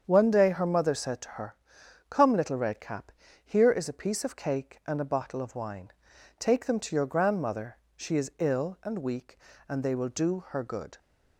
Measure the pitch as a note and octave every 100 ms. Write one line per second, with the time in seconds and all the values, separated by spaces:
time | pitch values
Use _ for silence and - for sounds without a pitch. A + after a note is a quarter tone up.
0 | - F#3 A3+ G#3 F#3+ F3 F3 F3 D#3 C3+
1 | - A#2+ - - G#2+ _ _ - - -
2 | _ - C#4 G#3+ D3+ C3 A#2 G#2+ - G2+
3 | - _ - - _ G#3 A#3+ - D#3 -
4 | F#3+ G#3+ B3+ - E3 C#3 - - - D3
5 | C#3 C#3 B2 C3 B2+ B2+ A2 G2+ F#2 _
6 | _ - - _ - B3 - A3+ - D3+
7 | C3+ E3 G3 G3+ B2 G#2+ A2+ - _ _
8 | - D#3 C3 _ D#3+ B2+ D#3+ F#3+ G#3 G#3+
9 | C3 B2 - - - - - C#3 C3+ B2+
10 | B2 - E3 F#3 - C#3 A#2+ A2 - -
11 | _ _ _